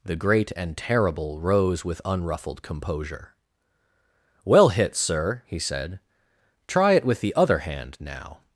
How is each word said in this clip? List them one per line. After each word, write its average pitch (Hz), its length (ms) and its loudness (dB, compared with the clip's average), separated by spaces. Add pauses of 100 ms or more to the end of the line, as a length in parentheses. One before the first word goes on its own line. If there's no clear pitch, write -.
The 85 120 -4
great 104 400 2
and 87 200 -6
terrible 80 640 0
rose 92 460 2
with 87 180 -4
unruffled 85 600 -4
composure. 76 720 -8 (1080)
"Well 151 260 8
hit, 95 260 0
Sir!" 87 500 -2
he - 140 -8
said. 80 400 -6 (680)
"Try 196 280 4
it 175 120 4
with 123 160 0
the 104 140 -2
other 127 240 4
hand 67 400 -8
now." 69 400 -14 (160)